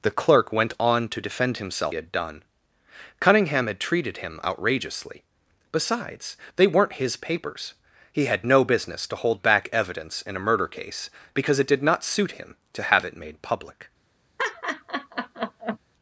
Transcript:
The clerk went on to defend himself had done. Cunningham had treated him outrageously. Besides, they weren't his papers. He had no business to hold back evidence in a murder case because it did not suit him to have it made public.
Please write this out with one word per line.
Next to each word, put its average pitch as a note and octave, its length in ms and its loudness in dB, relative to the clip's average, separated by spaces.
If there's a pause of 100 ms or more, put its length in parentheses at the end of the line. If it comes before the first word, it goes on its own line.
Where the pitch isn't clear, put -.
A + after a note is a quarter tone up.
The - 80 2
clerk - 400 4
went A2 280 0
on A#2 300 2
to - 120 -6
defend B2 360 -2
himself E2+ 380 -4
had D#2+ 180 -8
done. E2 300 -6 (800)
Cunningham D#3 460 4
had G2+ 140 -6
treated D3 380 -2
him D#2+ 260 -10
outrageously. G2+ 800 -4 (500)
Besides, - 640 -4 (200)
they F#3+ 100 6
weren't F#3 280 4
his B2+ 220 -2
papers. - 560 -8 (400)
He D3 140 0
had G#2+ 200 0
no C3 200 8
business A2 440 0
to - 80 -6
hold A2+ 260 0
back G#2+ 300 4
evidence F2+ 500 -4
in G2+ 140 -10
a F#2+ 100 -4
murder G#2 220 2
case - 420 -12 (240)
because C#3 240 2
it C#3 100 2
did C3+ 140 4
not D#3 220 2
suit - 280 -2
him - 240 -18 (180)
to A2 80 -6
have F#2+ 220 4
it F2 120 -10
made D#2 260 -14
public. - 460 -6 (2250)